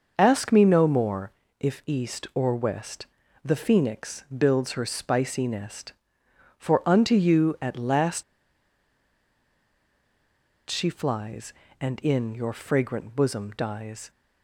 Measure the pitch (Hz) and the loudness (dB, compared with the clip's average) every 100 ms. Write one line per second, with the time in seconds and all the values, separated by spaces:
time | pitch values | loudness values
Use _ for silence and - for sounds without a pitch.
0 | _ - 208 269 - 214 202 170 160 135 | _ 4 4 4 4 6 8 6 4 2
1 | 110 98 98 _ _ _ 139 - - 139 | 0 -4 -8 _ _ _ -4 -4 -6 -6
2 | 120 - - 135 127 120 117 101 - - | -6 -10 -8 -2 -2 0 -2 -4 -12 -16
3 | - _ _ _ 135 151 - 214 127 110 | -18 _ _ _ -4 -2 4 4 2 -4
4 | - - - 131 143 131 127 - 117 - | -14 -16 -14 0 2 2 -2 -6 -6 -8
5 | - 127 131 - 123 104 104 - - _ | -2 -2 0 -4 -4 -6 -10 -16 -20 _
6 | _ _ _ _ _ _ - 160 - 190 | _ _ _ _ _ _ 0 0 4 4
7 | 226 226 175 160 160 147 127 120 120 139 | 4 4 4 4 2 -2 -8 -6 0 0
8 | 170 - - _ _ _ _ _ _ _ | 0 -4 -14 _ _ _ _ _ _ _
9 | _ _ _ _ _ _ _ _ _ _ | _ _ _ _ _ _ _ _ _ _
10 | _ _ _ _ _ _ - - 175 - | _ _ _ _ _ _ -10 -4 -4 -2
11 | 147 110 107 117 - _ _ _ 131 127 | -4 -4 -8 -12 -16 _ _ _ -6 -4
12 | 151 135 113 113 117 - - 143 123 117 | 0 0 -2 -6 -8 -8 0 0 0 -6
13 | 90 117 135 107 101 - 113 107 110 110 | -6 -2 0 -2 -10 -8 -8 -6 -12 -14
14 | - _ _ _ | -18 _ _ _